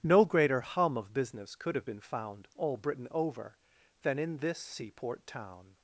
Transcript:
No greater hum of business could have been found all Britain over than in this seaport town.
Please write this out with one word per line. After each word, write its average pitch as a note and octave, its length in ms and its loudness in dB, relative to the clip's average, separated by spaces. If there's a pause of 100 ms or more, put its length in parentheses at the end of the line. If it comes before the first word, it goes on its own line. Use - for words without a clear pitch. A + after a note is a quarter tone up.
No F#3 220 10
greater D3 360 4
hum D#3+ 360 2
of G#2 160 -6
business A2+ 420 -4
could E3+ 200 -4
have C3 100 -2
been G#2 160 -8
found G#2 560 -8
all C#3+ 220 -2
Britain B2 340 -6
over A#2+ 460 -4 (440)
than C#3 160 0
in D#3+ 200 -4
this D#3+ 200 -2
seaport - 720 -10
town. F#2+ 560 -14